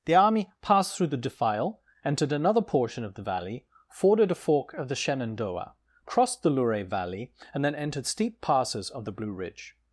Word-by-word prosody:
The 165 Hz, -, +4 dB
army 210 Hz, +2 st, +6 dB
passed 195 Hz, -1 st, +4 dB
through 180 Hz, -, +2 dB
the 145 Hz, -2 st, -3 dB
defile, 120 Hz, -, -2 dB, 0.2 s
entered 145 Hz, +1 st, 0 dB
another 185 Hz, +11 st, +4 dB
portion 125 Hz, -, -1 dB
of 105 Hz, -3 st, -9 dB
the 105 Hz, -, -13 dB
valley, 95 Hz, -, -6 dB, 0.2 s
forded 210 Hz, +1 st, +5 dB
a -, -, +2 dB
fork 150 Hz, -5 st, +1 dB
of 150 Hz, -3 st, -7 dB
the 140 Hz, -, -2 dB
Shenandoah, 125 Hz, -4 st, -3 dB, 0.3 s
crossed 250 Hz, 0 st, +2 dB
the 165 Hz, -, +5 dB
Luray 115 Hz, -6 st, +1 dB
Valley, 95 Hz, +5 st, -6 dB, 0.2 s
and 140 Hz, 0 st, -1 dB
then 145 Hz, 0 st, +1 dB
entered 145 Hz, -3 st, -5 dB
steep 225 Hz, +1 st, -1 dB
passes 125 Hz, -7 st, +1 dB
of 110 Hz, -, -10 dB
the 110 Hz, -, -6 dB
Blue 105 Hz, +1 st, -7 dB
Ridge. 95 Hz, -8 st, -11 dB
145 Hz, 185 wpm, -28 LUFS, 115-190 Hz, 0.3 s, army